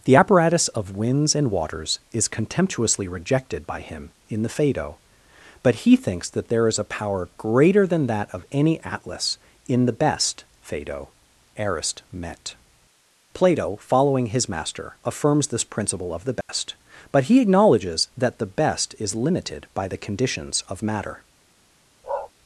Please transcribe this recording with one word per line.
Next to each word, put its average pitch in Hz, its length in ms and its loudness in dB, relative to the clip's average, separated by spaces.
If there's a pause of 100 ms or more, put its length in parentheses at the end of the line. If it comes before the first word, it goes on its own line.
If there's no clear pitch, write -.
The 127 100 6
apparatus 170 560 4
of 98 260 -6
winds 135 400 0
and 143 160 0
waters 80 480 -4 (140)
is 110 160 -2
contemptuously 113 800 -2
rejected 90 580 -4
by - 160 -10
him 78 300 -14 (180)
in 110 140 -4
the 117 60 -4
Phaedo, 82 480 -2 (640)
but 120 140 4
he 247 220 6
thinks 92 320 -4
that - 180 -6
there 113 220 2
is 107 100 -2
a 104 60 -2
power 98 500 -4
greater 165 500 4
than 165 220 0
that 104 240 -2
of 90 200 -10
any 156 320 0
Atlas - 540 -8 (280)
in 123 200 2
the 120 80 0
'Best' - 500 -2 (160)
(Phaedo; 71 520 -10 (460)
Arist. 98 440 -4 (100)
Met.). - 440 -12 (760)
Plato, 104 480 2
following 131 480 4
his 113 220 -2
master, - 560 -8
affirms 147 420 2
this - 160 -4
principle 90 500 -4
of 90 120 -8
the 127 80 -4
best, - 400 -8 (360)
but 135 140 2
he 233 160 6
acknowledges 185 680 4 (100)
that 120 200 -2
the 110 80 -4
best 98 520 -2
is 110 180 -6
limited 120 580 -4
by 95 140 -4
the - 100 -8
conditions 95 680 -4
of 98 140 -10
matter. 107 420 -6 (1200)